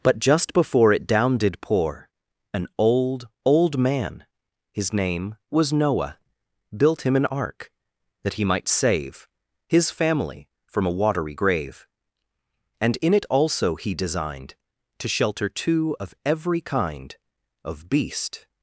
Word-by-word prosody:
But 130 Hz, -4 st, +4 dB
just 145 Hz, +9 st, +3 dB
before 120 Hz, -10 st, +5 dB
it -, -, +1 dB
down 125 Hz, +3 st, +3 dB
did 100 Hz, -6 st, -1 dB
pour, -, -, -2 dB, 0.4 s
An 90 Hz, -, -3 dB
old, 125 Hz, +2 st, +2 dB, 0.2 s
old 150 Hz, +2 st, +4 dB
man 130 Hz, -2 st, -1 dB, 0.5 s
his 100 Hz, 0 st, -3 dB
name 95 Hz, 0 st, -2 dB
was 155 Hz, -2 st, +2 dB
Noah 150 Hz, -2 st, +1 dB, 0.6 s
Built 150 Hz, +6 st, +3 dB
him 130 Hz, +1 st, +3 dB
an 135 Hz, -, +3 dB
ark, 135 Hz, -1 st, -5 dB, 0.5 s
that -, -, -3 dB
he 105 Hz, -, -1 dB
might 95 Hz, 0 st, 0 dB
save -, -, +1 dB, 0.4 s
His 170 Hz, 0 st, +4 dB
family 160 Hz, -, -1 dB, 0.2 s
from 100 Hz, -, -2 dB
a 90 Hz, 0 st, -1 dB
watery 90 Hz, -8 st, 0 dB
grave; 80 Hz, -7 st, -1 dB, 0.9 s
And 115 Hz, +2 st, +1 dB
in 165 Hz, +4 st, +3 dB
it 205 Hz, -, +4 dB
also 135 Hz, -, +2 dB
he 100 Hz, +2 st, -5 dB
designed 75 Hz, -7 st, -5 dB, 0.4 s
To -, -, -5 dB
shelter 105 Hz, -1 st, 0 dB
two 160 Hz, +7 st, -1 dB
of 100 Hz, -2 st, -10 dB
every 160 Hz, +3 st, 0 dB
kind 80 Hz, -, -4 dB, 0.5 s
Of 80 Hz, +2 st, -10 dB
beast. -, -, -2 dB
115 Hz, 140 wpm, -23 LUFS, 95-150 Hz, 0.9 s, before